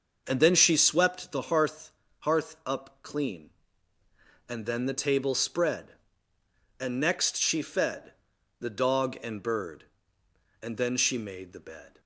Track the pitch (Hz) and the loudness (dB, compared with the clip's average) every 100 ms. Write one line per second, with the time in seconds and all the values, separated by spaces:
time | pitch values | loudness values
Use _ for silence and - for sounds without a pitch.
0 | _ _ - 135 160 180 - 156 - 156 | _ _ -4 6 6 8 6 6 4 4
1 | 180 - - 139 - 160 151 - - _ | 2 0 -8 -6 0 2 2 -2 -20 _
2 | _ _ 151 160 - - - 135 - _ | _ _ 0 0 0 -10 -6 -6 -6 _
3 | - 147 135 87 76 _ _ _ _ _ | -8 -4 -4 -6 -16 _ _ _ _ _
4 | _ _ - _ - 120 107 120 127 131 | _ _ -20 _ -10 -6 -4 -2 -2 -2
5 | 147 139 135 127 - 165 165 101 - - | 2 2 2 -2 -2 0 0 0 -10 -20
6 | _ _ _ _ _ _ _ _ 131 123 | _ _ _ _ _ _ _ _ -4 0
7 | 156 180 - - - 160 135 190 147 - | 0 0 -2 -2 -2 -2 -2 0 0 -2
8 | - _ _ _ _ _ 120 107 127 135 | -14 _ _ _ _ _ -8 0 2 2
9 | 131 123 117 104 117 110 87 76 - _ | 0 -4 -8 -6 -2 -2 -4 -12 -20 _
10 | _ _ _ _ _ _ 117 110 123 127 | _ _ _ _ _ _ -10 -2 0 2
11 | - 123 104 92 90 90 82 80 - _ | 0 0 -6 -10 -12 -14 -14 -16 -18 _